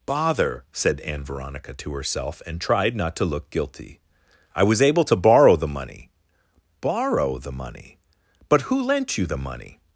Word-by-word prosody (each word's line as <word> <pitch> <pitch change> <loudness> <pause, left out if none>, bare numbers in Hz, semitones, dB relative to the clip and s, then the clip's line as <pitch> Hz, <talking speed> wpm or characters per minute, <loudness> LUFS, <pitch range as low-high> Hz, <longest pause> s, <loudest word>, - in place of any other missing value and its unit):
"Bother!" 145 - -1
said - - 0
Ann 75 -2 -7
Veronica 70 +1 -11
to 75 - -10
herself, 70 - -5
and 85 0 -9
tried - - +1
not - - -4
to - - 0
look - - -5
guilty. - - -7 0.6
"I 95 - +3
was 110 +5 +4
able 150 +4 +5
to - - +3
borrow 90 - +8
the 80 - -4
money." 70 -3 -11 0.7
"Borrow 65 -1 -1
the 70 +3 -11
money! 65 -2 -13 0.5
But 150 -2 +5
who 260 0 -1
lent 275 0 -1
you 95 -4 -1
the 80 - -5
money?" 65 -2 -11
75 Hz, 170 wpm, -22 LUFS, -, 0.7 s, borrow